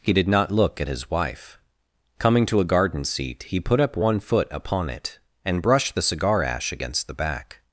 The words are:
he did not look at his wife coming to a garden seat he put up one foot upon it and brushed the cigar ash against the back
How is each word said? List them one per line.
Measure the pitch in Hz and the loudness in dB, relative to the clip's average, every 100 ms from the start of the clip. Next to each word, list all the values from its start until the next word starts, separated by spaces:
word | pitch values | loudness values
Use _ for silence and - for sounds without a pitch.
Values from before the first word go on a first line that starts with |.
he | - | 2
did | 95 92 | 2 4
not | 101 98 | 2 2
look | 104 98 - | 2 2 0
at | 69 | -6
his | 64 - | -6 -4
wife | 82 76 - - - _ _ _ _ _ _ | -4 -4 -6 -20 -20 _ _ _ _ _ _
coming | 117 120 113 | 2 4 4
to | 104 | 2
a | |
garden | 87 90 95 73 | 4 2 2 -2
seat | 71 - 65 60 | -6 -6 -8 -8
he | - 92 | -6 -4
put | - 123 | 0 2
up | 143 - | 2 0
one | 113 107 | 0 0
foot | - 110 - | 0 0 0
upon | 73 - 95 80 | -6 -4 -4 -2
it | 58 - - _ _ | -8 -12 -16 _ _
and | 98 90 | -4 0
brushed | 101 139 - | 2 2 2
the | - | -2
cigar | - 80 92 107 | -4 -2 0 0
ash | 67 60 - | 0 -4 -8
against | 67 64 62 - | -8 -6 -6 -8
the | |
back | 71 78 67 - - _ | -6 -4 -4 -10 -20 _